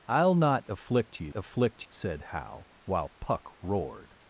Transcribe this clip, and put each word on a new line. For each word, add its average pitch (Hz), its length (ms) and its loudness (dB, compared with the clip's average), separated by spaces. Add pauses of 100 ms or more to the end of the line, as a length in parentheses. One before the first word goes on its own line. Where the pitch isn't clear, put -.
'I'll 170 280 4
not 143 320 4
afflict 113 520 -2
ye, 76 140 -6
afflict,' - 560 -2
said 78 340 -6
Hal, - 460 -10 (160)
while 85 360 -2
Puck - 400 -4
roared. 90 540 -4 (160)